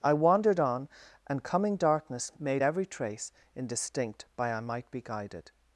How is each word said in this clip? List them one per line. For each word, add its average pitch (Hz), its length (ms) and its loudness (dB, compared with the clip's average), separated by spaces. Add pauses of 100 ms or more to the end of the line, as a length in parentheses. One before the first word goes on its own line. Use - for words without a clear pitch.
I 151 100 6
wandered 180 460 4
on, 131 300 0 (380)
and 139 160 -2
coming 202 340 0
darkness 151 640 0
made 139 240 0
every 165 260 2
trace 110 460 -8 (220)
indistinct 120 720 -6 (100)
by 120 160 0
I 110 80 -4
might 117 320 -8
be 127 100 -8
guided. 101 500 -10 (240)